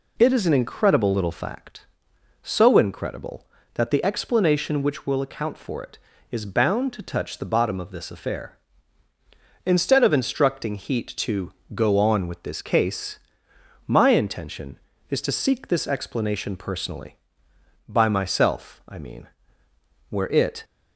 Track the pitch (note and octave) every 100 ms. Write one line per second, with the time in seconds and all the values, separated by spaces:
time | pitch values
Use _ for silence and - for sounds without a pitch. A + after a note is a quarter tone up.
0 | _ - B3 B3 F#3 C#3 A#2+ - G#3 D3
1 | G#2 G2 F2 - G1+ - - - _ _
2 | _ _ _ _ - - A#3+ G#3+ G#2 -
3 | D2+ - - - _ _ _ - A#2+ C#3
4 | F#3 G#3 - A#3 F3 D3 - D3 C#3 -
5 | - C3+ C3+ - D#3 - - D2+ - -
6 | _ _ _ A#2 G#2 A#2+ C3 A3 C4+ -
7 | - A2 - - F#2 A2+ A2+ F#2+ F2+ F2+
8 | - F2+ B2+ E2+ - _ _ _ _ _
9 | _ _ _ _ _ _ - F3+ - C4
10 | A#3 C#3+ B2 - C#3 - A2 G2+ - B2
11 | - - - G2+ F2+ _ _ G2+ A2 G2+
12 | G#2+ G#2+ F2 F2 - - - E3+ F#2 -
13 | - - _ _ _ _ _ _ - C3
14 | B3+ G3+ G2+ - D2+ - C#2 - _ _
15 | _ C3+ - - - C4 - E3+ - C3+
16 | - A#2+ G#2+ G#2 - F#2 - F2+ - D2+
17 | - _ _ _ _ _ _ _ - A2
18 | A2 G2+ F#2+ - A2+ C2+ - - - F#2+
19 | B1+ A#1 - _ _ _ _ _ _ _
20 | _ G2+ F#2+ D#3 G2 - - _ _